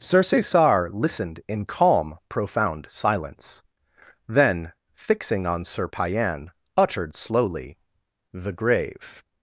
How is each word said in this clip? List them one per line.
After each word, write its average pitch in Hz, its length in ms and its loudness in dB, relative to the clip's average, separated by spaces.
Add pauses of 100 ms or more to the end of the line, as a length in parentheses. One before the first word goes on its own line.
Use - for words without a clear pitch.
Sir 185 200 4
Cesar 160 680 4
listened 98 600 -4
in 104 160 -4
calm, 85 540 2 (100)
profound 101 600 -2
silence; - 720 -4 (640)
then, 104 420 2 (220)
fixing 107 520 -2
on 87 200 -2
Sir 90 240 -4
Payan, 90 640 -4 (240)
uttered 92 400 0
slowly, 85 600 -2 (520)
"The 92 220 -8
grave!" 107 720 -2 (180)